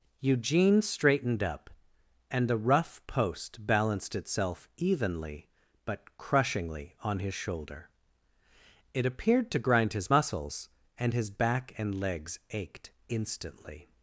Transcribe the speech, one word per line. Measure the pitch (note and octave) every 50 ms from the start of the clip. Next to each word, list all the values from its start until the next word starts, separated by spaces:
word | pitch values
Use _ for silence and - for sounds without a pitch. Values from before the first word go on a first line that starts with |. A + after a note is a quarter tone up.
| _ _ _ _
Eugene | - C3+ C3+ B2 A2 - D3 F3 F#3 G3 G3+ G#3+
straightened | G#3 - - - - C#3+ C#3 C#3+ - B2 A#2+ G2+ G2+
up | F2 D2+ - _ - - - _ _ _ _ _ _ _ _ _ _
and | - B2+ B2
the | A#2 A#2+
rough | A2 G#2+ A#2+ C3+ D#3+ E3 - - - _
post | - - C3+ A2+ F2+ D#2+ - - - - A2+ G#2+
balanced | G#2+ A2 G#2 G#2+ A2 G#2+ F#2+ - - -
itself | G2+ - - - - G2 F2+ F2+ - - _ _
evenly | - E3+ F#3 G3 D3 A#2+ F#2+ F2 D#2+ D#2 D#2 D2 D2 - _ _ _ _ _ _ _ _
but | - G#2 - _ - _
crushingly | - - - - C#3 B2 - - G#2 E2+ E2 D#2 D2+ C#2+ - _ _ -
on | G#2+ G2+ F#2
his | F#2+ G2 F#2+
shoulder. | - - G#2 F2+ D#2+ D2+ - D2 C#2+ - _ _ _ _ _ _ _ _ _ _ _ _ _ _ _ - - _ _ _ _ -
It | C3 B2
appeared | C3 B2+ - - G#3+ A#3 C4 A#3 -
to | - C#3
grind | A2+ C3 B2 A#2 A2+ G#2 -
his | G#2 F2+ -
muscles | C#3 D3+ D3 - - D#2+ D2 D2 - - - _ _ _ _ _ _
and | - B2 A#2+
his | A2+ A#2+ A2 G2+
back | G2 - A#2 A#2 A#2+ B2+ B2+ - - -
and | G#2+ G#2 G2
legs | F#2+ G2 F#2+ F2+ D#2 D#2 D#2+ - - _ _
ached | - G#2+ F2+ - - - - - _ _ _ -
instantly. | A#2+ A2+ G#2+ - - - - D#2+ - - - - D2+ D2 - _ _ _